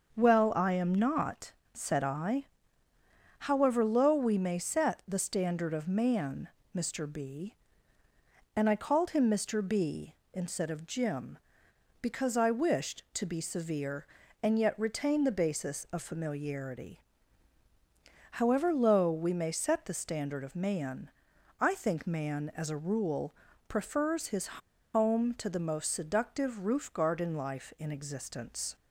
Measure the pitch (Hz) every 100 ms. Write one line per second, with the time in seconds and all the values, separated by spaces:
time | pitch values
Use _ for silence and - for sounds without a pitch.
0 | _ 220 233 226 220 - 185 180 180 190
1 | 240 311 156 - - _ _ - - 147
2 | 139 143 175 269 - _ _ _ _ _
3 | _ _ - _ - 277 269 240 220 233
4 | 285 302 240 208 180 175 - 311 294 -
5 | - 185 - 202 180 170 165 156 156 196
6 | 247 233 143 143 156 _ _ - 165 -
7 | 147 147 135 139 196 _ _ _ _ _
8 | _ _ _ _ _ - 214 214 - 294
9 | 349 311 240 208 - 214 185 214 156 156
10 | 156 _ _ 185 175 - 160 156 160 254
11 | 240 135 127 147 _ _ _ _ _ _
12 | 240 - 262 233 226 233 330 139 - -
13 | _ - 175 165 - 175 165 151 139 143
14 | - - - _ 214 220 220 - 220 -
15 | 285 302 269 190 160 147 143 143 - 170
16 | - 156 156 143 147 139 135 127 - -
17 | _ _ _ _ _ _ _ _ _ _
18 | - - - - 233 262 349 302 226 202
19 | 175 160 170 175 165 - - 330 - 175
20 | - 156 143 143 135 175 196 196 135 131
21 | - _ _ _ _ _ 277 381 226 160
22 | - 165 151 147 147 - 151 151 160 220
23 | 185 139 143 _ - _ _ 214 - 294
24 | 302 330 - 196 - - _ _ _ 226
25 | 220 226 240 240 208 175 165 156 - -
26 | 160 208 240 - 269 226 190 277 - -
27 | 156 165 170 156 135 135 - - 156 147
28 | 143 139 - - 113 - - - _